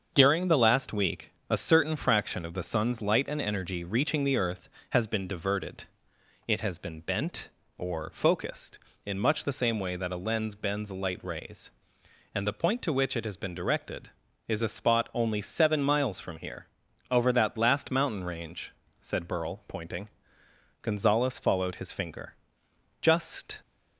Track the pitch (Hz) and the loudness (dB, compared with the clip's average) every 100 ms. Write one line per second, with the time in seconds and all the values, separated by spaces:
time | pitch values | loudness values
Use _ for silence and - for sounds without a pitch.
0 | _ - 135 165 185 147 113 131 - 104 | _ 8 8 6 4 6 6 4 0 0
1 | 92 - - _ _ 110 - 165 147 156 | 0 0 -12 _ _ 0 6 4 4 0
2 | - 107 - 98 85 92 - 110 113 117 | 2 2 0 -6 -4 -4 -2 0 0 -2
3 | 101 117 139 151 101 104 87 90 87 113 | 2 2 0 -4 -2 -4 -4 -4 -2 0
4 | 151 151 139 127 90 92 - - - 127 | 0 0 0 0 0 -4 -12 -20 0 0
5 | 110 101 92 90 98 98 - - - _ | 0 -4 -4 -4 -2 -2 -4 -12 -18 _
6 | _ _ _ _ - 107 104 85 87 80 | _ _ _ _ -2 -2 0 -4 -8 -8
7 | - 92 165 - - _ _ - 90 82 | -4 -2 -4 -6 -12 _ _ -8 -4 -4
8 | 78 - 156 180 - - - - - _ | -6 0 2 2 -4 -8 -12 -14 -20 _
9 | - 98 120 151 - - 117 110 92 90 | -6 0 2 2 -2 -2 -2 0 -2 -2
10 | 90 90 101 113 110 104 101 104 101 95 | -4 -4 -2 -2 -2 -4 -4 -2 -4 -2
11 | 95 90 92 82 - - - _ _ _ | -4 -4 -6 -6 -8 -14 -14 _ _ _
12 | _ - _ 107 101 - 170 247 - 135 | _ -20 _ -2 -2 2 0 2 0 0
13 | 131 120 107 95 95 90 95 151 - 76 | 0 0 -4 -4 -6 -2 -2 -2 -4 -10
14 | - _ _ _ - 107 113 - 117 117 | -12 _ _ _ -4 0 0 2 2 2
15 | - 123 113 107 - - 156 151 139 147 | 0 0 0 0 -2 2 2 4 2 2
16 | 131 92 - 80 78 62 - _ _ _ | 0 -2 -8 -8 -10 -12 -16 _ _ _
17 | _ 123 120 120 110 110 113 139 - 131 | _ 2 4 4 2 2 2 2 0 0
18 | 139 104 90 82 80 85 - _ _ _ | 0 -2 -4 -6 -8 -10 -14 _ _ _
19 | - 95 87 87 82 101 - 90 82 90 | -4 -4 -2 -2 -2 -6 -8 -10 -6 -8
20 | 104 _ _ _ _ _ _ _ - 104 | -8 _ _ _ _ _ _ _ -4 2
21 | 104 110 127 - - 92 92 - 95 - | 2 4 0 0 0 2 0 -4 -6 -4
22 | 87 - - _ _ _ _ _ _ _ | -6 -8 -16 _ _ _ _ _ _ _
23 | - 165 - - - - _ _ _ | 2 2 0 -6 -8 -14 _ _ _